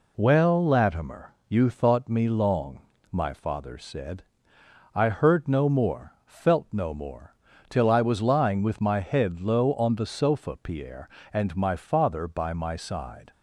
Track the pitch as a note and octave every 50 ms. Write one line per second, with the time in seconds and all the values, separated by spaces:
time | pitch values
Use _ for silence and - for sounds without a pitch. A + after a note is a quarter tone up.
0 | _ _ _ - G#2 A#2+ D3 D#3 E3 F3 E3+ E3+ F3 D#3 C#3 B2 A2 G2+ D#2+ E2
1 | D#2 C2 - - - - _ _ _ _ G2+ A2+ B2+ B2 - - - A#2+ A#2+ B2
2 | B2+ - A2+ A2+ A2+ A#2 A2+ A2 G#2+ G2+ F#2+ E2 C2+ C#2 C2 - _ _ _ _
3 | _ _ - F2+ D#2+ D2 C#2 _ _ D#2+ D2 D2 C2+ B1+ B1 - - - - D2
4 | C2+ D2+ F#2 F#2 - _ _ _ _ _ _ _ _ _ _ - _ _ _ G2
5 | A2 A2+ G2+ - - D#3 F3 E3+ C3+ C3+ C3+ C3+ C#3+ C#3+ C#3+ C3+ A#2 F#2 C#2 B1+
6 | - - _ _ _ _ - - - E3 E3+ D3 - _ - G#2 F2+ D#2+ D2+ D2
7 | D2 C#2 C2 A#1+ C2 - _ _ _ _ _ - _ _ - B2+ A#2 A2 A2+ A#2+
8 | A#2 A#2 A#2+ F#2+ A2 A#2+ C3+ D3+ C#3 G#2+ G2 G2 G2+ A2 G#2 - G#2+ G#2 G#2 G2+
9 | F#2 - - C#3 A#2 F#2+ E2+ E2+ F#2 G#2+ A2+ A#2+ B2 C3+ C#3 - A#2 A#2 A#2 G#2+
10 | A2+ - - - D3 C#3+ D3+ B2+ - - C#2 - _ - E2+ D2+ C2+ B1 B1+ C2
11 | C#2+ _ - - - - - G#2+ G#2 F#2+ D#2+ F#2 G2 F#2+ F2+ - - - - D#3
12 | D#3 B2 D#2+ D#2 E2 E2+ D#2+ E2+ D#2+ E2 E2+ E2+ D#2+ E2 E2 D#2+ - - G2 E2
13 | C2 B1+ - - - - _ _